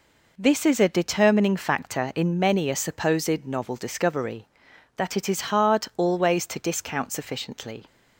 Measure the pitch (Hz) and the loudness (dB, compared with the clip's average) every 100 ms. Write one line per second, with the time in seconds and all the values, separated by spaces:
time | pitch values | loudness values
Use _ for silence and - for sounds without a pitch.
0 | _ _ _ - 226 294 320 254 185 180 | _ _ _ 0 2 4 2 4 4 2
1 | 170 - 208 208 202 190 - 143 - 135 | -2 4 6 6 4 0 0 -2 -2 -4
2 | 127 - 170 175 185 196 147 139 - - | -4 0 0 2 2 2 0 -2 -6 -2
3 | 160 160 156 156 135 131 123 127 120 - | 0 0 0 -2 -2 -6 -6 -8 -8 -2
4 | 180 147 117 113 - _ _ - _ - | -2 0 -6 -8 -16 _ _ -20 _ -8
5 | 185 196 - 190 - 208 214 220 - - | -4 -4 -2 -4 0 2 4 2 0 -2
6 | 175 180 175 175 - - 170 - - 143 | 0 2 2 2 -2 -6 -4 -4 -6 -6
7 | - - - 131 - - 117 113 - _ | -6 -8 -8 -10 -10 -12 -12 -14 -18 _
8 | _ | _